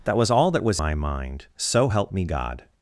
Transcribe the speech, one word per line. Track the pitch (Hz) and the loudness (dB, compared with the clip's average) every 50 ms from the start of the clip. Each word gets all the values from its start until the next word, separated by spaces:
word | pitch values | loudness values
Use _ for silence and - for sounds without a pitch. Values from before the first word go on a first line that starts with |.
| - | -2
That | - 104 | 0 2
was | 117 117 104 | 2 2 4
all | 151 127 156 185 | 4 4 4 2
that | 165 151 - | 0 0 0
was | 113 98 | 0 0
my | 82 78 78 78 | 0 0 0 0
mind, | 76 73 73 71 67 65 65 67 67 - _ _ | -2 -2 -2 -4 -4 -6 -8 -10 -12 -14 _ _
so | - - - - 120 131 | -8 -6 0 2 2 2
help | 135 98 104 101 - | 2 2 0 -2 -2
me | 95 98 90 | -2 -4 -2
God!" | 78 76 67 62 60 65 65 - _ _ _ | -2 -4 -4 -4 -6 -8 -12 -16 _ _ _